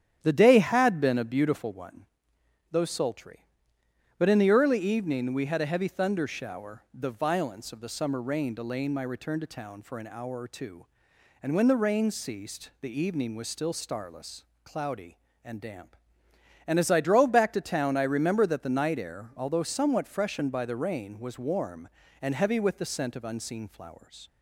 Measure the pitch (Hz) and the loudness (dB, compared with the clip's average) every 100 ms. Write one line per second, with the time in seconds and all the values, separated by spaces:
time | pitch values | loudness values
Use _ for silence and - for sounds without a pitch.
0 | _ _ 156 143 226 247 165 240 254 170 | _ _ 0 8 10 10 8 4 4 4
1 | 139 123 113 131 151 139 117 95 90 - | 2 2 0 0 2 0 -4 -8 -14 -16
2 | 101 _ _ _ _ _ _ 165 170 - | -20 _ _ _ _ _ _ -2 -2 -2
3 | 139 107 - - _ _ _ _ _ _ | -4 -4 -18 -20 _ _ _ _ _ _
4 | _ _ 180 208 196 220 294 233 185 226 | _ _ 4 6 8 6 6 2 2 0
5 | 180 131 127 131 139 160 147 175 190 - | 0 0 0 -2 -2 -2 0 -2 -2 -2
6 | 190 196 143 - 117 92 104 107 _ 131 | -2 0 -2 -6 -10 -10 -12 -18 _ -8
7 | 131 110 156 180 139 98 - 113 117 - | -6 -2 0 0 -2 -6 -14 -14 -12 -4
8 | 151 131 120 151 139 113 117 127 143 139 | -2 -2 -4 -4 -4 -6 -6 -4 -4 -4
9 | 127 123 - 156 156 - 107 101 - 117 | -6 -8 -6 -6 -6 -12 -14 -16 -12 -12
10 | 110 110 123 123 120 - 120 85 - _ | -10 -10 -10 -10 -12 -12 -12 -14 -20 _
11 | _ _ _ _ 131 165 240 254 208 214 | _ _ _ _ -2 2 4 4 2 2
12 | 220 - - 104 104 - - _ 135 123 | 0 -2 -10 -10 -12 -16 -18 _ -8 -4
13 | 180 165 117 110 113 - 160 165 - 120 | -2 -2 -4 -6 -10 -6 -6 -6 -6 -8
14 | 92 80 - - _ _ - 156 147 117 | -8 -14 -16 -18 _ _ -12 -6 -6 -6
15 | 87 _ _ _ 120 113 113 95 80 _ | -12 _ _ _ -14 -12 -12 -14 -18 _
16 | _ _ _ _ _ _ - 165 170 170 | _ _ _ _ _ _ 0 0 4 2
17 | 151 214 269 233 220 202 - 165 143 135 | 6 6 8 6 4 -2 -2 -2 0 0
18 | 135 143 160 208 196 147 135 131 151 147 | 0 2 2 2 2 0 -2 0 0 -2
19 | 87 87 113 127 135 165 160 - 294 233 | -6 -12 -16 -8 -2 -2 -2 0 0 0
20 | - - 202 - 143 127 120 117 170 151 | -2 -4 -4 -2 -2 -2 -4 -4 -4 -4
21 | 101 104 123 120 127 190 110 85 85 _ | -8 -10 -10 -6 -4 -2 -4 -8 -18 _
22 | _ _ 139 135 202 233 202 - 170 - | _ _ -6 0 0 2 0 -2 -6 -4
23 | 127 123 113 113 - 113 107 - 85 80 | -6 -6 -8 -8 -8 -10 -12 -14 -18 -18
24 | - - - _ | -20 -20 -20 _